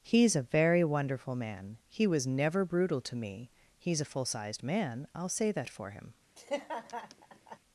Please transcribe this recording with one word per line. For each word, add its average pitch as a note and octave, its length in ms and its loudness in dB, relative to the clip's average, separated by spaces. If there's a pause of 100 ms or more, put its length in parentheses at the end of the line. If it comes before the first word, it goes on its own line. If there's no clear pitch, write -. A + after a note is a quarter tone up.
"He's A#3 320 6
a D3 60 2
very D#3+ 420 4
wonderful C#3 520 -2
man. G#2+ 420 -8 (100)
He A3 200 2
was D#3 180 2
never D3+ 400 2
brutal E3+ 360 0
to - 140 -10
me. A2+ 360 -8 (260)
He's E3+ 240 -2
a C#3 40 -2
full C3 200 -4
sized G#2+ 380 -6
man, C#3+ 500 -4
I'll F3 160 -6
say G#3+ 220 0
that C#3+ 180 -4
for G2 220 -10
him." - 240 -16 (1600)